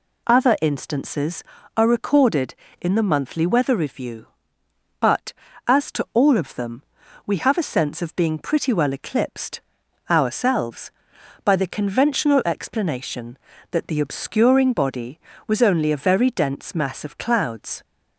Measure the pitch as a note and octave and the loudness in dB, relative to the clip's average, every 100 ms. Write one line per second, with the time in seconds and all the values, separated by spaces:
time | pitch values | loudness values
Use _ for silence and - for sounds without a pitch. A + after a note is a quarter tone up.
0 | _ _ - B3 B3+ - D#3 C#3+ - C#3+ | _ _ 2 4 4 2 0 -2 -6 -8
1 | - - D3 F3 - - - - A3+ A#3+ | -6 -4 -4 -6 -16 -20 -8 0 2 2
2 | - D4 B3+ D3+ C3 - - _ F3+ G3+ | 2 4 4 2 -4 -10 -20 _ -2 0
3 | G#3 D3 C3+ D#3+ E3+ A#3 B3+ A3 D3+ - | 2 0 0 -2 0 2 2 0 -2 -4
4 | B2 A2+ - _ _ _ _ _ _ _ | -8 -8 -14 _ _ _ _ _ _ _
5 | A3 - - _ - - - C#4 - - | 0 0 -6 _ -20 -8 0 0 0 -8
6 | - A#3 D4 A3+ C#3 - A#2 A#2 _ _ | -2 2 4 2 0 -6 -8 -8 _ _
7 | - - - G3 C4 C#4+ - G3 D3+ - | -20 -14 -4 0 0 0 0 0 -2 -4
8 | E3+ - E3 D#3 - D4+ - F#3+ C#3+ C#3 | -6 -2 -2 -2 -2 -2 0 0 0 -2
9 | - B3+ - - - - _ _ _ _ | -4 -4 -4 -6 -14 -14 _ _ _ _
10 | - E3+ B2+ - B3+ B3 A#2 - - _ | 0 2 2 0 0 0 -4 -8 -20 _
11 | _ - - - - F#3+ F#3 - G3+ G#3 | _ -20 -20 -4 0 2 0 -2 -2 2
12 | D4 C#4 D4 C#4+ - - - A3+ F#3+ B2+ | 2 2 2 2 0 -6 -6 -4 -2 -4
13 | - B2+ A#2 C3 _ - _ E3+ - D3+ | -8 -10 -10 -14 _ -20 _ -4 -2 -2
14 | C#3+ - - G#3+ A#3+ C4 C4 A3+ C3+ B2+ | -2 -6 -4 2 4 6 2 2 -2 -2
15 | A#2 D#3 - - - G#3+ A3+ E3+ D3+ D3 | -8 -12 -20 -18 -4 2 4 4 2 0
16 | F#3+ F#3+ B3+ - C#3 C#3 - E3 C#3 - | 2 2 2 0 -2 -2 -6 -4 -4 -6
17 | D3 - - A#3 C#3+ A2+ - - _ _ | -14 -10 -2 -2 -2 -6 -12 -14 _ _
18 | _ | _